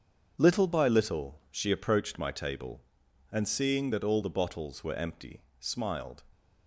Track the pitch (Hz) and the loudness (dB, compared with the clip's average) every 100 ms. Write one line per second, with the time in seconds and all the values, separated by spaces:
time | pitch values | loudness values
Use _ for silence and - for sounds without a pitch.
0 | _ _ _ - 160 175 185 165 139 113 | _ _ _ 6 6 6 2 4 6 4
1 | - 82 69 69 _ - 101 95 - 107 | 4 -4 -6 -14 _ -6 -2 -2 2 2
2 | - - 71 - 73 65 62 - _ _ | 2 -6 -6 -4 -6 -6 -8 -12 _ _
3 | _ _ _ 110 101 - 135 135 139 107 | _ _ _ -4 -2 -2 0 0 0 -2
4 | 104 107 98 95 90 - 76 - 82 69 | 2 0 0 -2 -2 -4 -10 -8 -6 -4
5 | 82 - 62 - _ _ - 127 107 78 | -4 -8 -18 -18 _ _ -8 -4 -4 -4
6 | 64 62 - _ _ _ | -8 -14 -20 _ _ _